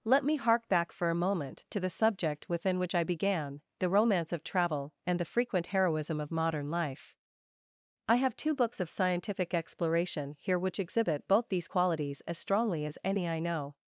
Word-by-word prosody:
Let 265 Hz, +4 st, +4 dB
me 305 Hz, +1 st, +2 dB
hark 230 Hz, -2 st, +2 dB
back 170 Hz, 0 st, +2 dB
for 170 Hz, -1 st, 0 dB
a 170 Hz, +1 st, 0 dB
moment 175 Hz, -7 st, -2 dB
to 205 Hz, -, -1 dB
the 185 Hz, -1 st, -1 dB
subject 180 Hz, -7 st, 0 dB
within 180 Hz, +2 st, 0 dB
which 180 Hz, 0 st, -1 dB
I 170 Hz, -, +4 dB
began, 160 Hz, -5 st, -1 dB, 0.2 s
the 185 Hz, -, +1 dB
romance 195 Hz, -4 st, +3 dB
of 165 Hz, -2 st, -3 dB
travel 155 Hz, -6 st, -1 dB
and 180 Hz, -1 st, +1 dB
the 175 Hz, -2 st, -3 dB
frequent 225 Hz, -8 st, 0 dB
heroism 160 Hz, -5 st, +1 dB
of 150 Hz, +1 st, -5 dB
modern 160 Hz, -3 st, -1 dB
life. 160 Hz, -6 st, -4 dB, 0.9 s
I 230 Hz, -, +7 dB
have 260 Hz, -1 st, +2 dB
two 310 Hz, 0 st, 0 dB
books 245 Hz, -3 st, 0 dB
of 180 Hz, -3 st, -2 dB
Scientific 185 Hz, 0 st, -1 dB
Exploration 165 Hz, -3 st, -1 dB
here 185 Hz, +3 st, +1 dB
which 185 Hz, +2 st, -2 dB
exhibit 180 Hz, -4 st, 0 dB
both 215 Hz, +4 st, +4 dB
these 175 Hz, -3 st, -1 dB
qualities 165 Hz, -6 st, 0 dB
as 170 Hz, -1 st, -2 dB
strongly 195 Hz, -7 st, 0 dB
as 150 Hz, -, -6 dB
any 190 Hz, -2 st, 0 dB
I 165 Hz, -1 st, -2 dB
know. 160 Hz, -4 st, -3 dB
175 Hz, 190 wpm, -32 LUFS, 160-195 Hz, 0.9 s, I